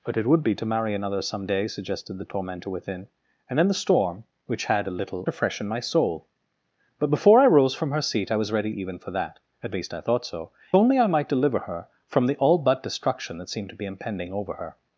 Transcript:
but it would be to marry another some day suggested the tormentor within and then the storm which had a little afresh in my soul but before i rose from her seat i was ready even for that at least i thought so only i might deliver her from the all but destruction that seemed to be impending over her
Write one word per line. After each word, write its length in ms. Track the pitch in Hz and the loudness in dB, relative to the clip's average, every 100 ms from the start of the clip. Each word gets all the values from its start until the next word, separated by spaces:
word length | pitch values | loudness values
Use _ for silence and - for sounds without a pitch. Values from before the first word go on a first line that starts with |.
but 140 | - 113 | -4 -2
it 80 | |
would 160 | 110 165 | 2 4
be 140 | 127 | 2
to 100 | 101 | 0
marry 300 | 110 113 110 | -2 -2 -2
another 260 | 101 101 98 | -4 -2 -4
some 240 | - 104 | -4 -6
day 220 | 95 98 104 | -2 -2 -2
suggested 500 | - 95 95 - 95 | -6 -6 -8 -8 -12
the 80 | |
tormentor 460 | 90 98 92 90 98 | -6 -6 -6 -8 -8
within 340 | 92 - 92 101 _ _ _ _ | -8 -8 -10 -12 _ _ _ _
and 120 | 131 | 0
then 80 | 190 | 2
the 60 | |
storm 480 | 196 - 127 92 92 - _ - | 0 2 2 2 -6 -18 _ -6
which 180 | 117 | -6
had 220 | - 104 95 | 0 0 0
a 100 | 90 | -6
little 300 | 98 92 - | -6 -4 -6
afresh 320 | - 104 - | -2 -4 -2
in 80 | 101 | -6
my 120 | 117 | -6
soul 480 | - 165 110 80 _ _ _ _ _ _ _ _ | 0 0 0 -2 _ _ _ _ _ _ _ _
but 100 | 147 | -2
before 300 | 143 202 226 | 4 8 8
i 80 | 269 | 8
rose 260 | 156 131 | 6 4
from 180 | - 147 | 0 -2
her 120 | 147 | -2
seat 280 | - 113 95 | -2 -2 0
i 60 | 110 | 0
was 140 | 104 | 0
ready 180 | 107 107 | 0 -2
even 300 | 107 95 90 | -4 -6 -8
for 100 | - | -6
that 280 | 92 80 - _ _ | -4 -4 -8 _ _
at 100 | 110 | -6
least 220 | 98 82 | -6 -6
i 60 | 85 | -6
thought 260 | 95 120 - | 0 0 0
so 240 | 85 82 _ _ 185 | -10 -10 _ _ 4
only 240 | 233 269 | 6 4
i 80 | 220 | 4
might 200 | 160 143 | 2 2
deliver 320 | 131 139 123 | 2 2 0
her 280 | - 85 - _ _ | -4 -10 -10 _ _
from 220 | - 123 | 2 2
the 80 | 147 | 2
all 220 | 135 175 | 4 4
but 260 | 131 135 | 2 0
destruction 540 | 98 - 139 - - 82 | -4 -4 -2 -4 -8 -10
that 120 | 90 | -8
seemed 200 | 113 98 | -8 -8
to 60 | - | -8
be 100 | 101 | -8
impending 460 | 95 117 98 87 | -6 -6 -6 -6
over 220 | 98 92 | -6 -6
her 220 | - 85 - _ | -8 -10 -12 _